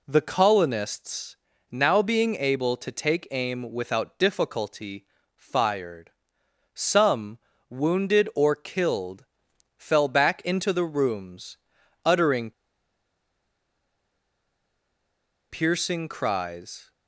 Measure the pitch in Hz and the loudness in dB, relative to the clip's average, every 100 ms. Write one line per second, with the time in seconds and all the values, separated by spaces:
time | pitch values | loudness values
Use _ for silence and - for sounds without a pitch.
0 | - 147 - - 196 214 156 113 104 - | 2 0 0 2 4 6 4 0 -4 -8
1 | - - - - _ _ _ 123 143 196 | -10 -12 -12 -18 _ _ _ 0 4 4
2 | 202 226 226 214 139 135 127 123 - - | 2 0 0 0 0 0 0 -2 -6 -4
3 | 151 165 - 135 127 123 120 117 120 113 | -2 -2 -4 -6 -4 -6 -6 -6 -2 -2
4 | 104 _ 190 - 165 117 104 - 104 98 | -4 _ 0 0 -4 -2 -6 -8 -12 -12
5 | _ _ _ _ - 135 110 101 87 85 | _ _ _ _ -4 0 0 -2 -10 -16
6 | 82 _ _ _ _ _ _ - - 202 | -20 _ _ _ _ _ _ -6 2 4
7 | 214 127 104 117 _ _ _ 127 151 185 | 4 2 -4 -12 _ _ _ -2 0 0
8 | 196 208 208 - 147 147 - - 175 113 | 2 2 2 2 2 2 -4 -2 0 0
9 | 92 95 _ _ _ _ _ _ - 156 | -4 -12 _ _ _ _ _ _ 2 2
10 | 143 135 147 185 175 185 202 175 170 147 | 4 4 2 0 -4 -2 0 0 -2 0
11 | 131 107 92 90 - - _ _ _ _ | 0 -2 -8 -16 -18 -20 _ _ _ _
12 | 160 175 160 127 113 _ _ _ _ _ | 0 2 2 0 -4 _ _ _ _ _
13 | _ _ _ _ _ _ _ _ _ _ | _ _ _ _ _ _ _ _ _ _
14 | _ _ _ _ _ _ _ _ _ _ | _ _ _ _ _ _ _ _ _ _
15 | _ _ _ _ _ - 160 170 - 170 | _ _ _ _ _ -2 0 0 -2 -4
16 | 160 - 120 98 87 87 92 - - _ | -6 -4 -2 -2 -4 -10 -14 -18 -20 _